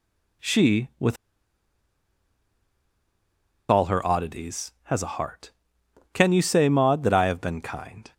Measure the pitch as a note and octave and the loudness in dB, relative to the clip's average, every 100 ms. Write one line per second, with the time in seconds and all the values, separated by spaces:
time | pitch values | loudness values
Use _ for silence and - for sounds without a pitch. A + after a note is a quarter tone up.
0 | _ _ _ _ - A3+ C#3+ G#2+ B2+ _ | _ _ _ _ -2 2 4 2 -2 _
1 | B2 - _ _ _ _ _ _ _ _ | -4 -4 _ _ _ _ _ _ _ _
2 | _ _ _ _ _ _ _ _ _ _ | _ _ _ _ _ _ _ _ _ _
3 | _ _ _ _ _ _ - G2+ F2 F#2 | _ _ _ _ _ _ 2 2 2 0
4 | F2+ F2 E2+ - E2 - - _ - A#2+ | 0 -2 -2 -10 -12 -12 -14 _ -6 -6
5 | G2 - - - - _ _ _ _ _ | -4 -8 -8 -10 -20 _ _ _ _ _
6 | _ - F#3 F3+ - F3 C#3+ C#3 C3 D3 | _ 0 2 2 2 2 2 4 2 2
7 | B2+ F#2+ F#2 F2 F2+ E2 - D#2+ C#2+ G#2+ | 2 2 2 -2 -6 -8 -10 -12 -14 -18
8 | - | -20